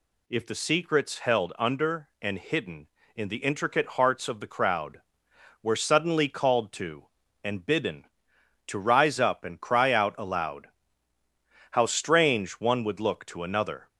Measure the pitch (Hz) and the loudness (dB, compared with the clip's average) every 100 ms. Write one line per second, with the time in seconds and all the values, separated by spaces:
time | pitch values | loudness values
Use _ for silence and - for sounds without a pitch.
0 | _ _ _ 117 - 107 - 160 - 151 | _ _ _ -6 -4 -10 -2 -2 2 0
1 | - - - 113 85 - 113 135 156 165 | 0 -6 2 2 2 -2 -2 0 -2 -4
2 | 147 _ 104 98 - 160 98 78 76 _ | -10 _ -6 -6 -4 -4 -4 -16 -18 _
3 | _ - 101 110 139 147 165 165 147 - | _ -10 -8 -4 -4 -2 -2 -2 -2 2
4 | 127 123 - 110 107 - 107 85 76 71 | 2 2 -6 -8 -10 -2 0 0 -6 -16
5 | _ _ _ _ - _ 110 110 - 151 | _ _ _ _ -20 _ -2 -2 4 2
6 | 165 160 143 - 135 123 107 - 87 73 | 4 0 0 0 2 2 -2 -10 -10 -10
7 | _ _ _ _ 104 101 87 160 110 73 | _ _ _ _ -8 -6 -2 -2 -2 -8
8 | _ _ _ _ _ _ - 104 101 123 | _ _ _ _ _ _ -10 -4 4 6
9 | 156 123 117 90 87 85 - 120 131 117 | 4 4 0 0 -8 -14 0 2 4 4
10 | 104 101 98 90 80 71 - _ _ _ | 2 -2 -4 -4 -4 -8 -18 _ _ _
11 | _ _ _ _ _ _ - 123 117 - | _ _ _ _ _ _ -4 0 2 0
12 | - 165 156 117 92 - 113 123 107 98 | 4 4 6 2 -2 -2 0 2 0 0
13 | 107 90 - - 87 104 101 67 - | -2 -2 -8 -8 -2 -2 -2 -6 -14